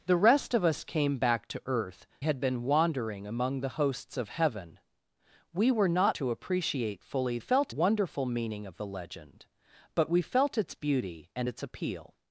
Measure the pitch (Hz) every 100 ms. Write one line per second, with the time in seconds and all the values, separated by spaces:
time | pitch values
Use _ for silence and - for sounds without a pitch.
0 | - 180 208 285 - 233 175 151 - 160
1 | 143 135 123 117 _ - - 123 95 -
2 | - _ 151 139 127 123 120 147 170 135
3 | 113 101 104 117 127 135 131 - 143 131
4 | - 139 110 - 160 107 87 - _ _
5 | _ _ _ _ _ 170 240 233 190 170
6 | 202 - 131 113 - 185 - 135 110 101
7 | - 139 127 120 - 262 285 127 180 214
8 | 180 - 127 120 113 104 101 - 104 98
9 | 87 90 76 - - _ _ - _ -
10 | 156 175 - 254 277 - 190 - 147 135
11 | 98 82 80 - 123 120 131 - 147 90
12 | 76 _ _